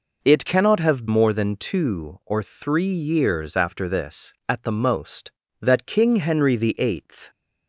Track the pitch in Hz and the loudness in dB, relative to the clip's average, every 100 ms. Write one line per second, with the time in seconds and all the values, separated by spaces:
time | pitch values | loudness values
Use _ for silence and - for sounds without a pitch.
0 | _ _ 131 147 - 185 208 208 160 135 | _ _ 4 4 4 2 2 2 2 0
1 | 113 110 110 104 104 101 - 190 143 90 | 0 4 4 2 -2 -4 -4 -2 -2 -4
2 | 76 - _ 107 101 - - 156 190 180 | -8 -14 _ -6 -6 -10 -4 -2 -2 -4
3 | 151 160 120 82 78 95 87 - 90 92 | -2 0 0 0 -2 -2 -2 -4 -4 -4
4 | 73 - - _ - 123 117 107 127 95 | -4 -8 -10 _ -6 -4 -4 -2 0 -2
5 | 73 - - _ _ _ 117 127 - - | -6 -14 -16 _ _ _ 2 2 2 0
6 | 233 226 156 156 139 117 113 - 123 82 | 2 2 0 2 2 2 -2 0 -2 -4
7 | _ - - _ _ _ | _ -20 -20 _ _ _